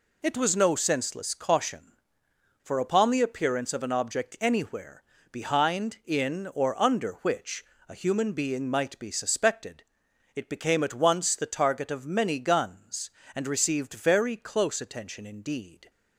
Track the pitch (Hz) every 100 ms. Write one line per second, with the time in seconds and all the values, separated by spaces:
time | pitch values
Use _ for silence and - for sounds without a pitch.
0 | _ _ 311 247 247 190 190 151 - 143
1 | - - - - - 160 - 80 - _
2 | _ _ _ _ _ _ - 135 127 180
3 | 226 254 233 - 147 123 123 139 127 127
4 | 120 127 - - 233 233 160 107 78 69
5 | _ _ _ 123 113 143 151 185 220 -
6 | - 147 131 170 190 - 131 - 233 226
7 | 107 - 185 - - - - _ - -
8 | 175 202 220 151 139 131 135 135 135 -
9 | 110 - - - 220 220 95 80 _ _
10 | _ _ _ - - 135 156 165 143 120
11 | 165 170 - - 151 - 143 139 139 139
12 | 135 196 208 143 123 170 110 90 _ -
13 | - _ - 135 139 139 - 151 131 -
14 | 165 190 240 226 - 220 180 - 123 123
15 | 101 - 104 104 104 143 92 82 - _
16 | _